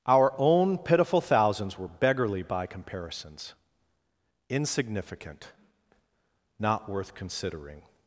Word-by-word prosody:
Our 130 Hz, +1 st, +6 dB
own 175 Hz, +7 st, +5 dB
pitiful 175 Hz, 0 st, +4 dB
thousands 105 Hz, -5 st, +2 dB
were 95 Hz, -1 st, -9 dB
beggarly 105 Hz, +1 st, 0 dB
by 90 Hz, 0 st, -5 dB
comparisons, 85 Hz, -5 st, -11 dB, 0.9 s
insignificant, 135 Hz, -, -4 dB, 1.1 s
not 110 Hz, 0 st, -1 dB
worth 100 Hz, -1 st, -7 dB
considering. 80 Hz, -6 st, -8 dB
105 Hz, 90 wpm, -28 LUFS, 90-135 Hz, 1.1 s, Our